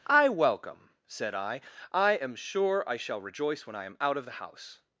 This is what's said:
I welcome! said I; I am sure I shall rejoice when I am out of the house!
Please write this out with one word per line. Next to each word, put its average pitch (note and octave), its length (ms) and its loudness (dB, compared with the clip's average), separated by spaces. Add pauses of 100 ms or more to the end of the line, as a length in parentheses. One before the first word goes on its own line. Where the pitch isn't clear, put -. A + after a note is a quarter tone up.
I C#4+ 220 6
welcome! C#3 600 0 (160)
said G#2+ 300 -4
I; G#2 260 -4 (300)
I G3+ 220 4
am C3 220 -2
sure G3 520 0
I A#2+ 100 -2
shall A2 240 -6
rejoice D3 460 -4
when G#2+ 80 -10
I G2 100 -6
am G2 160 -14
out C#3+ 160 2
of C3 80 -8
the A#2+ 180 -12
house! - 380 -16 (200)